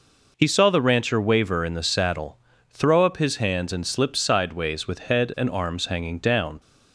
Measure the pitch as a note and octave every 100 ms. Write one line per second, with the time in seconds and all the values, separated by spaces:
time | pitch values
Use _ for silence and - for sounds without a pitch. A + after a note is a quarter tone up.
0 | _ _ _ _ D3+ - G3+ F3+ B2+ B2
1 | - A#2 G#2 A2+ G2+ F2 E2 E2 E2 -
2 | F2+ D#2+ D2 - _ _ _ - C#3+ D#3+
3 | F3+ F3+ D3 - G#2 F#2 F2+ F2+ F2 -
4 | C#3+ - - G#2 F2+ F2 D#2+ D#2 - F2+
5 | - A#2+ A#2+ - B2+ G2 E2+ F2 - F2+
6 | E2+ E2+ A#2 A#2+ D#2+ D#2 _ _ _